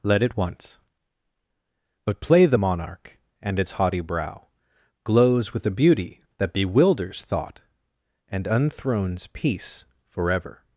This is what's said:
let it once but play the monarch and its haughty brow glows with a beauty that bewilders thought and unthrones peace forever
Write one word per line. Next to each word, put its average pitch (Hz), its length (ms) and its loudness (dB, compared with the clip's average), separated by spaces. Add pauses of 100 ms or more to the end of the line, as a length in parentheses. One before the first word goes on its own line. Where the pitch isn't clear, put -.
let 101 200 2
it 123 120 -4
once - 440 -8 (1300)
but - 160 -4
play 175 260 6
the 127 100 4
monarch 90 640 -2 (240)
and 98 160 -2
its 95 140 -2
haughty 92 280 0
brow 80 460 -8 (560)
glows 120 500 2
with - 140 -4
a 104 60 0
beauty 117 500 2 (160)
that 95 140 -4
bewilders 98 720 0
thought - 400 -8 (680)
and 95 180 -6
unthrones 107 880 -2
peace - 540 -6 (200)
forever 87 560 -4 (160)